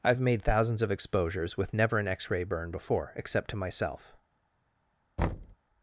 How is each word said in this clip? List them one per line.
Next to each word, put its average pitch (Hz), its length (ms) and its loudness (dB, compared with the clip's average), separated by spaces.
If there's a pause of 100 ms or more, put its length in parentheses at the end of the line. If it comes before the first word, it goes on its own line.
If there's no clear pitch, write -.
I've 123 160 4
made 123 220 2
thousands 113 400 4
of 107 80 2
exposures 90 680 0
with 95 180 -2
never 110 240 2
an 104 80 -2
X - 240 -4
ray 90 120 0
burn 85 280 -4
before 82 480 -2
except - 320 -4
to 113 80 -6
myself. 90 580 -6 (1700)